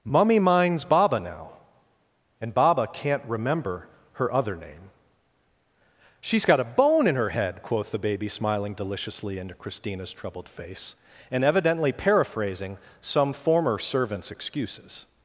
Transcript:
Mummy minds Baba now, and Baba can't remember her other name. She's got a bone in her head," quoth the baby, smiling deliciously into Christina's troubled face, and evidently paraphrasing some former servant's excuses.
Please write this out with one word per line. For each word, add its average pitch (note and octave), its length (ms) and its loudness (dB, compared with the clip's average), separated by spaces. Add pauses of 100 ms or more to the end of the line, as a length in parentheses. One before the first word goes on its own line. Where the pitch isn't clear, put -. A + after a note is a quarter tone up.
Mummy G3+ 360 4
minds F3+ 440 4
Baba D#3+ 360 4
now, E2 320 -10 (880)
and A2+ 140 -8
Baba C3+ 320 4
can't C#3+ 400 -4
remember A2+ 640 -4 (220)
her B2+ 200 -2
other A2+ 240 0
name. D#2+ 360 -18 (1300)
She's - 260 0
got D3+ 140 6
a B2 40 -2
bone C4+ 440 4
in C#3+ 80 2
her A2 140 0
head," F#2+ 340 -4
quoth G#2+ 260 -2
the - 80 -6
baby, G#2 300 -2
smiling G#2 460 -2
deliciously G2 680 -6
into F#2 160 -12
Christina's F#2+ 560 -10
troubled F2+ 360 -12
face, - 460 -14 (380)
and B2+ 120 0
evidently E3 480 2
paraphrasing G2+ 840 0 (240)
some C#3 320 0
former D#3+ 460 2
servant's G#2+ 520 -4
excuses. - 760 -10 (200)